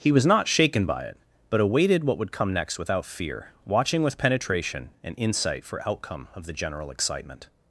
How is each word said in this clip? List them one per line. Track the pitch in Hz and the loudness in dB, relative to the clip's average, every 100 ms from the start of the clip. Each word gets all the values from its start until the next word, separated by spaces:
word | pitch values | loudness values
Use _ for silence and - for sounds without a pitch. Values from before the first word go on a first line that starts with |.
He | 147 | 6
was | 143 | 6
not | 143 214 - | 6 4 4
shaken | - 160 110 90 | 4 4 4 0
by | 64 | -2
it, | 60 - _ _ _ | -6 -14 _ _ _
but | 110 | 2
awaited | 101 127 190 180 | 4 4 4 4
what | 143 - | 2 -2
would | 104 | -4
come | - 101 | -2 0
next | 92 80 - | 0 -2 -6
without | 85 95 | -2 -2
fear, | - - 80 60 - _ - | -4 -8 -6 -6 -12 _ 0
watching | 104 127 165 | 0 2 2
with | 151 - | 0 0
penetration | 131 127 - 90 - 69 62 _ | -2 -2 -2 -2 -2 -8 -12 _
and | - | -12
insight | 85 110 104 87 71 | -4 -2 0 -2 -4
for | - - - | -8 -8 -6
outcome | 104 - 78 - | -6 -8 -12 -12
of | - 85 | -14 -12
the | |
general | 78 82 73 73 | -8 -6 -6 -10
excitement. | 65 - 71 73 64 - _ _ | -6 -4 -4 -10 -18 -20 _ _